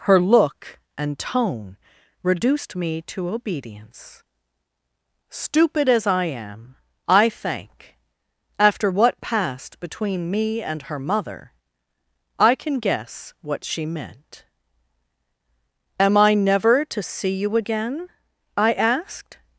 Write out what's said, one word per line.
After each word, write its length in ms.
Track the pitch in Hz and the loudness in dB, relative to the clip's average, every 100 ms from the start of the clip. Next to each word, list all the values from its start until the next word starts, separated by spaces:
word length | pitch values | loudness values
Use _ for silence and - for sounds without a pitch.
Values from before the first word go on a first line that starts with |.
Her 140 | - 190 | 6 4
look 600 | 180 233 147 _ - - _ - | 6 4 4 _ -20 -20 _ -6
and 220 | 147 143 | -6 -4
tone 580 | - 254 220 120 98 92 _ _ _ _ | -4 -2 0 -4 -10 -18 _ _ _ _
reduced 520 | 180 180 247 285 - | -2 0 0 0 -4
me 280 | 185 170 160 | -6 -4 -6
to 260 | - - 175 | -8 -8 -6
obedience. 960 | 226 226 156 120 107 104 - - - _ _ _ _ _ _ _ _ _ _ _ | -6 -6 -6 -8 -16 -18 -20 -20 -20 _ _ _ _ _ _ _ _ _ _ _
Stupid 640 | - - 302 330 302 269 | -14 -2 2 2 2 2
as 160 | 233 208 | 2 2
I 180 | 185 | 0
am 520 | 180 127 104 107 117 - _ _ - | -2 -4 -10 -12 -18 -20 _ _ 4
I 220 | 190 226 | 4 4
thank 720 | - 180 120 95 _ - _ _ _ _ _ _ - | 0 -6 -6 -10 _ -20 _ _ _ _ _ _ 4
(after 320 | 208 - 202 | 4 4 0
what 300 | 180 233 - | 4 2 2
passed 580 | - 220 165 127 - - | -4 -2 -2 -6 -14 -12
between 520 | - - 208 185 170 | -12 -6 -4 -2 -2
me 320 | 202 220 220 | -2 -2 -4
and 220 | - 156 | -6 -8
her 140 | - 143 | -6 -6
mother) 540 | 139 214 143 92 - _ _ _ _ _ _ _ _ - | -2 -2 -2 -12 -16 _ _ _ _ _ _ _ _ 2
I 160 | 220 | 4
can 260 | 254 302 269 | 4 -2 -2
guess 540 | 214 127 117 - - _ | 0 -2 -6 -16 -18 _
what 200 | 147 143 | -6 -6
she 220 | - - | -6 -6
meant. 640 | 156 165 101 117 _ - _ _ _ _ _ _ _ _ _ _ _ _ _ _ _ - | -4 -6 -10 -14 _ -20 _ _ _ _ _ _ _ _ _ _ _ _ _ _ _ 0
"Am 180 | 196 208 | 4 6
I 160 | 208 | 6
never 540 | 208 196 196 226 262 302 | 4 2 2 4 2 0
to 160 | - | -6
see 340 | - - 190 190 | -8 -6 -4 -2
you 220 | 202 226 | -2 -2
again?" 500 | 214 220 226 285 359 _ _ _ _ - | -2 -4 -4 -6 -10 _ _ _ _ 0
I 160 | 220 | 0
asked. 680 | - 226 262 381 - - - _ | 2 0 -2 -6 -18 -20 -20 _